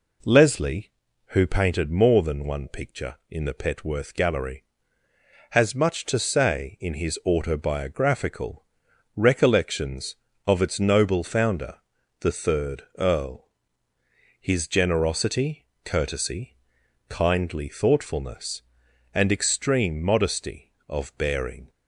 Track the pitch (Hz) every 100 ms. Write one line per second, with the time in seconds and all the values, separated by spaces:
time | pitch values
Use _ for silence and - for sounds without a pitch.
0 | _ _ 110 127 156 - 71 85 - _
1 | _ _ _ 98 90 98 95 85 76 85
2 | 117 113 80 71 71 71 67 - - -
3 | 65 - _ 80 71 - 82 73 80 73
4 | 69 - 87 76 65 65 _ _ _ _
5 | _ _ _ - _ 117 107 127 165 -
6 | - 120 - 147 127 71 67 - 87 76
7 | 82 - 95 85 78 78 78 73 71 -
8 | 139 143 82 - 69 - _ _ _ _
9 | _ - 113 131 131 107 - - 71 65
10 | - - _ _ - 92 90 - 101 104
11 | 101 92 82 113 113 87 64 - _ _
12 | _ _ - - - 76 71 69 - -
13 | 92 80 67 64 _ _ _ _ _ _
14 | _ _ _ _ - 90 - 98 90 82
15 | 80 82 - - 143 156 _ _ - 90
16 | 69 - - 67 127 _ _ _ _ _
17 | _ - 85 90 87 78 71 - 107 143
18 | - 73 65 113 - - _ _ _ _
19 | _ - 98 101 - - - 135 98 78
20 | 87 110 123 - - - _ _ - 73
21 | 69 _ 76 69 64 62 64 _